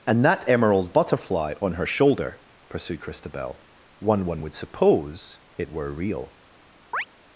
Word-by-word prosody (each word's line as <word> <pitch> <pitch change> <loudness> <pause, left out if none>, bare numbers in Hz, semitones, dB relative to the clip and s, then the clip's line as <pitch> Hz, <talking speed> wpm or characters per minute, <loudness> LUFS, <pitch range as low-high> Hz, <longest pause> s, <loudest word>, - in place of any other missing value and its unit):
And 115 +3 +4
that - - +4
emerald 105 -7 +4
butterfly 75 -1 +1
on 100 -3 0
her 90 +2 -3
shoulder," 140 -2 +3 0.3
pursued - - -4
Christabel;" - - -8 0.4
one 100 -2 +2
one 80 -3 -5
would 75 -2 -9
suppose 75 +1 +2 0.2
it - - -6
were 70 0 -6
real." 95 +7 -6
95 Hz, 130 wpm, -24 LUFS, 80-110 Hz, 0.4 s, And